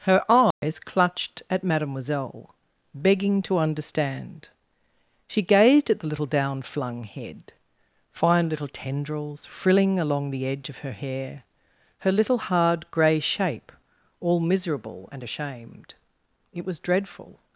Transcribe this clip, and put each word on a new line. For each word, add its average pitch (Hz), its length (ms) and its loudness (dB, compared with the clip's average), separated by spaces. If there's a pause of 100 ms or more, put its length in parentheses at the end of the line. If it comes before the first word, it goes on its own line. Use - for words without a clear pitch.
her 185 220 4
eyes 220 520 2
clutched - 680 -2
at 190 140 -2
Mademoiselle, 139 920 -4 (380)
begging 196 480 2
to 185 160 0
understand... 151 880 -4 (800)
she - 140 0
gazed 226 480 6
at 214 100 2
the 160 80 -4
little 151 180 -2
down 139 360 0
flung 123 420 -6
head, 107 480 -14 (580)
fine 170 380 2
little 151 200 -4
tendrils 147 760 -6
frilling 190 540 4
along 143 300 0
the 131 160 -4
edge 135 240 -4
of 127 80 -14
her 131 160 -8
hair, 135 500 -8 (540)
her 190 140 0
little 214 260 2
hard 170 560 2
grey 160 260 4
shape, 151 540 -4 (480)
all 175 180 2
miserable 156 720 -2
and 127 120 -12
ashamed. 120 720 -12 (580)
It 175 120 -10
was 180 140 -6
dreadful. - 640 -4 (140)